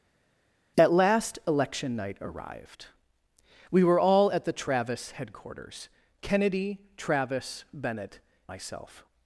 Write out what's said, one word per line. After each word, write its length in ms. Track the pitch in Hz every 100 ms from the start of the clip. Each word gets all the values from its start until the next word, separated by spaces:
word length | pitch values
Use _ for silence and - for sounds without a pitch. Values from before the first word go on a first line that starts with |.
| _ _ _ _ _ _ _ -
At 140 | 156
last 480 | 175 190 226 - - -
election 480 | 143 131 - 135
night 220 | 117 101 -
arrived. 680 | - - - - - - - _ _ _ _ _ _ _ -
We 140 | 185
were 160 | 175 175
all 320 | 185 196 202
at 140 | 170
the 80 | 170
Travis 580 | - - 127 120 120 -
headquarters, 800 | - 113 - - - - - - _ _ _
Kennedy, 580 | - 202 202 185 196 202 _ -
Travis, 680 | - 143 127 131 - - -
Bennett, 460 | 151 127 113 101 - _ _ -
myself. 580 | 92 - - - - _ _